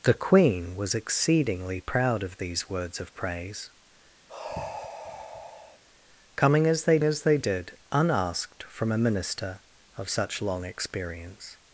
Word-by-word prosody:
The - - +6
Queen 100 - +5
was 100 +1 -1
exceedingly 105 - +1
proud 125 +1 0
of 95 0 -8
these 90 0 -3
words 90 -2 -5
of - - -11
praise, 90 +2 -7 2.7
coming 150 +3 +5
as 160 0 +3
they 160 -1 +6
as 150 -1 +1
they 150 -2 +5
did 95 -9 -4 0.2
unasked 120 - 0
from 110 0 -4
a 110 - 0
minister 95 -4 -1 0.4
of - - -8
such - - -2
long 90 -3 -3
experience. 90 -1 -8
100 Hz, 125 wpm, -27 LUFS, 90-140 Hz, 2.7 s, The